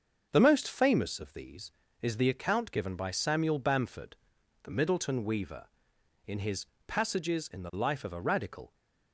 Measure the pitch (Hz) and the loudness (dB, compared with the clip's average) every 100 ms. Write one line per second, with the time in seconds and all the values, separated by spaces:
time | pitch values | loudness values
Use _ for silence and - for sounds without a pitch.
0 | _ _ _ 147 262 294 - - 269 196 | _ _ _ 6 8 8 2 2 4 6
1 | 87 - - - 65 - - _ _ _ | 2 -4 -10 -12 -12 -14 -18 _ _ _
2 | 120 107 127 131 - 220 233 113 95 92 | -6 0 0 0 0 0 0 -4 -4 -4
3 | 92 - - 156 160 151 123 135 117 - | -4 -2 0 0 2 0 2 2 0 -6
4 | - - _ _ _ _ - 101 - 180 | -14 -18 _ _ _ _ -6 0 2 0
5 | - 127 104 110 82 62 - _ _ _ | 0 0 0 -2 -2 -10 -14 _ _ _
6 | _ _ - 101 104 98 - _ - - | _ _ -8 -4 -2 -4 -8 _ -6 -2
7 | 220 190 165 165 156 - 87 - 123 147 | -2 -2 -2 -4 -4 -10 -8 -2 -2 -2
8 | 95 87 117 190 98 - - _ _ _ | -6 -4 -2 -2 -4 -10 -16 _ _ _
9 | _ | _